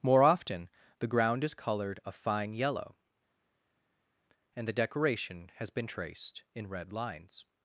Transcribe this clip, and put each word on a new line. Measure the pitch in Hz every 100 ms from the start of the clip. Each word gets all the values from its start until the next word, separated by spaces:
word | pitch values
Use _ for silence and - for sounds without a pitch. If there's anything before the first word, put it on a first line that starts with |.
More | 131 131
often | 143 175 - 90 87 _ - _
the | 113
ground | 117 113 123
is | 151
coloured | - - 104 101 98
a | -
fine | - - 104 104
yellow, | 110 139 113 - - _ _ _ _ _ _ _ _ _ _ _ _ _ _ _
and | - 113
the |
decoration | 110 113 147 151 113 - 87 85 -
has | 110
been | - 117
traced | - 82 - - - _
in | 117 101
red | 92 87
lines. | 104 117 80 87 - - _